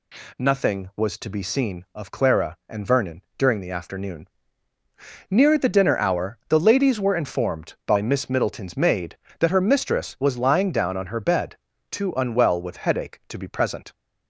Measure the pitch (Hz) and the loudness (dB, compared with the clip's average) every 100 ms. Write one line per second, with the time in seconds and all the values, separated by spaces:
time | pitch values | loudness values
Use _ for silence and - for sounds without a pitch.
0 | _ - - - 131 135 120 98 95 - | _ -20 -20 -2 0 2 0 -2 -8 -2
1 | 107 - 104 98 95 139 117 90 - 107 | -2 -2 -6 -6 -4 -2 -2 -6 -12 -14
2 | 104 - 131 110 82 80 - 104 98 127 | -14 0 4 4 0 -6 -12 -10 2 2
3 | 95 85 _ - 135 110 90 90 - 95 | 2 -10 _ 0 2 2 -4 -8 -6 -8
4 | 98 82 - _ _ _ _ _ _ _ | -8 -8 -14 _ _ _ _ _ _ _
5 | - - _ 202 285 302 254 196 185 131 | -20 -20 _ 4 4 4 2 4 4 2
6 | 101 87 95 113 _ 156 180 262 269 214 | 0 0 -4 -8 _ 2 4 4 4 2
7 | 196 170 147 - 110 82 - - - 104 | 0 -2 -2 -2 -2 -4 -10 -12 0 2
8 | 107 135 - 131 110 - 95 127 170 107 | 2 0 0 0 0 -2 -10 0 0 0
9 | 85 - _ - 160 185 190 269 - 85 | -4 -12 _ 0 2 2 2 0 2 -2
10 | - - 139 123 123 160 196 123 90 95 | -2 -2 -2 2 2 2 2 0 -2 -4
11 | 90 113 104 165 85 - _ _ _ - | -4 -4 0 0 -2 -12 _ _ _ -6
12 | 196 131 127 113 113 87 87 - 175 107 | -4 -2 -2 2 2 2 -4 -4 -2 -2
13 | 73 - _ 98 92 - 117 82 - _ | -4 -12 _ -10 -8 -2 -2 -2 -14 _
14 | _ _ | _ _